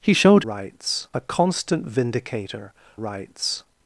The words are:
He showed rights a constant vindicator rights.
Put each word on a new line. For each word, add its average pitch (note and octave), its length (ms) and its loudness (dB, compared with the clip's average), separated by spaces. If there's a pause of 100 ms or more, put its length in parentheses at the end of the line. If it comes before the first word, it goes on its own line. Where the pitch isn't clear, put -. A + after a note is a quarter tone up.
He G#3 100 4
showed G3 300 8
rights - 760 -8
a B2+ 60 -2
constant F3 640 -2
vindicator A2+ 880 -4 (220)
rights. - 680 -8 (220)